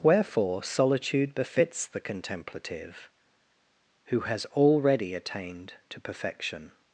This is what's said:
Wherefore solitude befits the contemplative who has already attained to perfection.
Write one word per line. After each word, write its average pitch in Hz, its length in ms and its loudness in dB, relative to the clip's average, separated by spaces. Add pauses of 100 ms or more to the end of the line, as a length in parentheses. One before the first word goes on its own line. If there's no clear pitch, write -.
Wherefore 110 600 4
solitude 139 720 2
befits 165 500 0
the - 140 -12
contemplative 87 1080 -10 (960)
who 120 160 0
has 107 260 -4
already 139 680 4
attained 90 640 -10 (140)
to - 100 -14
perfection. - 720 -8 (220)